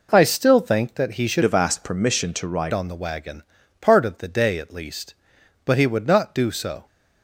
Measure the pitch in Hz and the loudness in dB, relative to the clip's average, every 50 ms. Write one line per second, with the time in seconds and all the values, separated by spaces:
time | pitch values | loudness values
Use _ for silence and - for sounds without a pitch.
0 | _ _ 208 196 165 - - - - 262 269 240 254 - 107 107 117 120 _ - | _ _ 6 6 6 4 2 2 4 6 6 6 4 2 0 0 0 -4 _ -4
1 | 135 113 107 - 120 113 - - 117 107 104 95 87 82 - - _ - 92 92 | -4 -4 -2 -4 -4 -2 0 2 2 2 2 2 2 0 -2 -6 _ -6 -4 -2
2 | 107 123 - - - 87 85 - - 87 87 87 80 80 104 98 92 90 87 85 | 0 0 0 -2 -4 -6 -6 -8 -8 -6 -4 -4 -4 -4 -4 -6 -6 -8 -10 -8
3 | 90 82 80 80 76 76 73 80 _ _ _ _ _ _ _ _ - 214 226 202 | -8 -8 -8 -8 -10 -14 -16 -16 _ _ _ _ _ _ _ _ 2 4 4 4
4 | 131 104 85 _ - 87 85 117 117 110 92 82 - _ - 87 82 73 - - | 4 0 -6 _ -14 -6 -2 0 0 0 0 -4 -8 _ -12 -14 -12 -12 -12 -14
5 | - - - _ _ _ _ _ _ _ _ _ _ - 127 131 139 127 113 110 | -16 -16 -20 _ _ _ _ _ _ _ _ _ _ -2 2 2 2 2 0 -2
6 | 104 123 180 214 - - _ 131 127 113 - - - 98 76 - - _ _ _ | 0 0 0 0 0 -2 _ -2 -2 -2 -2 -6 -8 -8 -10 -10 -14 _ _ _
7 | _ _ _ _ | _ _ _ _